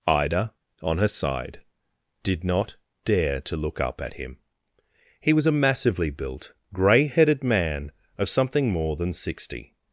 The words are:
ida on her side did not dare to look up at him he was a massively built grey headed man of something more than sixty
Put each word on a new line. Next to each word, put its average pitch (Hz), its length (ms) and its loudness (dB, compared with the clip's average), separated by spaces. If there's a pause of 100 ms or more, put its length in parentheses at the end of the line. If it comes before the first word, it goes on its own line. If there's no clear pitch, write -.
ida 82 460 0 (280)
on 85 160 0
her 104 100 2
side 65 520 -4 (640)
did 90 200 -2
not 90 320 -2 (300)
dare 78 360 0
to - 160 -6
look 76 220 -4
up 64 220 -4
at 67 140 -8
him 67 220 -12 (840)
he 156 140 0
was 156 140 2
a 160 40 4
massively 131 580 2
built 67 440 -8 (200)
grey 101 340 4
headed 151 360 2
man 80 480 0 (260)
of 101 120 -2
something 131 420 0
more 80 240 0
than 87 180 -2
sixty - 600 -10 (180)